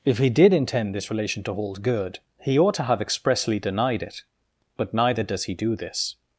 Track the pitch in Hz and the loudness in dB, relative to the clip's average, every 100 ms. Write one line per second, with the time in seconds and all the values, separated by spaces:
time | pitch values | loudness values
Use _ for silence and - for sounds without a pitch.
0 | - 110 135 117 196 175 123 127 104 98 | 0 2 2 6 6 6 2 -2 -2 -6
1 | - 110 107 - 101 98 104 98 113 117 | -4 -4 -4 -4 -6 -4 -6 -4 -2 -2
2 | 92 - _ _ - 135 190 - 127 110 | -4 -8 _ _ 0 4 4 2 0 0
3 | - - - 123 - 104 101 95 131 113 | 0 -2 0 0 0 -2 0 0 0 -2
4 | - - _ _ _ _ _ - 107 - | -6 -12 _ _ _ _ _ -6 -2 2
5 | 123 117 104 95 - 87 110 107 87 - | 2 0 -2 -4 -4 -4 -2 -2 -6 -6
6 | - - _ | -8 -10 _